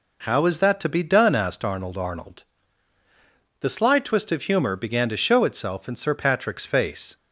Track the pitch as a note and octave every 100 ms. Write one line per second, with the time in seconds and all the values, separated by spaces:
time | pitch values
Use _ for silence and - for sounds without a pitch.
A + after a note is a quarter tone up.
0 | _ _ - B2 E3+ E3 G3 G3 D3 E3
1 | E3 G3 A3+ B2+ F#2+ - A2 F#2+ F#2 F#2
2 | F2+ F2 F#2+ - _ _ _ _ _ _
3 | _ _ _ _ _ _ C3+ - A3+ C#4+
4 | C#4 G#3+ - D#3+ - F#3+ A#2 F#2+ G#2+ A#2+
5 | A#2+ G#2+ - B3 E3+ - G2+ F#2+ - A#2+
6 | - D3 C#3 B2+ - F#2+ - C#3 F2+ C#2+
7 | - - _